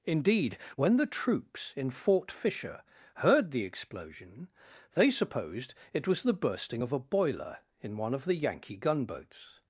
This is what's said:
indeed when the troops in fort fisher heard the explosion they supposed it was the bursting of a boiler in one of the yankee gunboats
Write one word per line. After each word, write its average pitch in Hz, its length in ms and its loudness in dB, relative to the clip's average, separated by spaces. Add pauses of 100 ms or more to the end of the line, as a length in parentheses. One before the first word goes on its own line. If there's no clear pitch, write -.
indeed 160 520 4 (200)
when 170 200 6
the 285 100 4
troops - 680 -2
in 131 160 -2
fort 190 400 2
fisher - 520 -4 (340)
heard 208 340 4
the 123 140 0
explosion 92 840 -12 (460)
they 247 160 6
supposed 104 640 -4 (180)
it 147 140 -2
was 185 160 2
the 220 160 2
bursting 117 460 -2
of 123 100 -2
a 139 80 0
boiler 123 600 -2 (220)
in 107 140 -6
one 110 180 -2
of 135 120 -6
the 180 100 2
yankee 117 400 -2
gunboats 117 920 -4